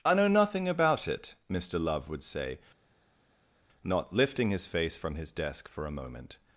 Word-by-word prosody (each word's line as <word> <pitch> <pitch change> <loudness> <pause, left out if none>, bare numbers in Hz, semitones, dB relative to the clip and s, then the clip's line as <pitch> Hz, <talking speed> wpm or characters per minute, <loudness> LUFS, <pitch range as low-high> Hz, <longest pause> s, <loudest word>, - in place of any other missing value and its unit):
"I 180 - +6
know 200 +1 +6
nothing 205 -2 +4
about 160 -5 +3
it," - - -5
Mister 90 -1 -1
Love 80 -4 -2
would - - -7
say, 65 0 -2 1.2
not - - -1
lifting 130 -4 +3
his 95 -1 +1
face 85 -3 0
from 80 -2 -6
his 80 0 -7
desk - - -5
for 75 - -8
a 75 - -8
moment. 65 -3 -11
90 Hz, 175 wpm, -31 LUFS, -, 1.2 s, I